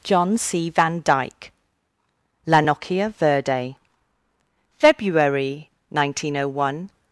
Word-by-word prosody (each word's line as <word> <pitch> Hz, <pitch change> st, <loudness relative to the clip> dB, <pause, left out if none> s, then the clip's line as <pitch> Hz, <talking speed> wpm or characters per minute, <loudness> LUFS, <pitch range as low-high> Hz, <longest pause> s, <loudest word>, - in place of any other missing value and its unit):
John 195 Hz, +2 st, +1 dB
C. 170 Hz, -6 st, -2 dB
Van 165 Hz, 0 st, +1 dB
Dyke. 135 Hz, -2 st, -1 dB, 0.9 s
La 160 Hz, -1 st, +5 dB
Nokia 185 Hz, +8 st, -1 dB
Verde 140 Hz, -, -1 dB, 1.0 s
February, 155 Hz, -, +2 dB, 0.2 s
nineteen 145 Hz, 0 st, -2 dB
oh 140 Hz, 0 st, -2 dB
one. 145 Hz, +6 st, -4 dB
155 Hz, 95 wpm, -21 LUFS, 140-175 Hz, 1.0 s, La